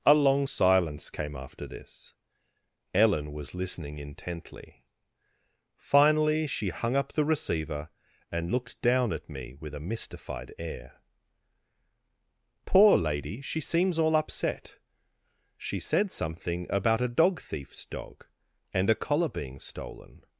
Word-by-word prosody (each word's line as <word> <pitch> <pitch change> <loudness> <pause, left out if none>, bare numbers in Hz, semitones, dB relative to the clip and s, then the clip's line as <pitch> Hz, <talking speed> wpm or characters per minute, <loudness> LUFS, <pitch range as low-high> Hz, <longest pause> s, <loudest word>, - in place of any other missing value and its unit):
A 145 - +8
long 140 -1 +4
silence 90 - +4
came 75 -1 -5
after 65 -1 -8
this. - - -9 0.8
Ellen 90 -8 +3
was 75 +3 -7
listening 85 -5 -2
intently. 75 -2 -10 0.9
Finally 155 +2 +4
she 105 -7 -2
hung 115 +8 -2
up 140 0 -1
the 150 - +2
receiver, 80 - -1 0.4
and 85 +5 -2
looked 125 -1 -3
down 125 -1 +3
at - - -8
me 65 -2 -8
with 75 -1 -8
a 75 +2 -7
mystified 115 +4 -6
air. 65 -6 -8 1.7
"Poor 205 +2 +7
lady 75 - -2
she 160 +3 -3
seems 170 +2 +3
all 160 -1 +3
upset. 155 0 -1 0.8
She - - -4
said 205 -2 +2
something 85 +2 -2
about 110 +4 +2
a 125 -1 -1
dog 175 +5 +4
thief's 70 -2 -6
dog, - - -9 0.5
and 95 +3 +2
a 110 - +5
collar 150 +7 0
being 65 -1 -7
stolen. - - -8
95 Hz, 130 wpm, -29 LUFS, -, 1.7 s, A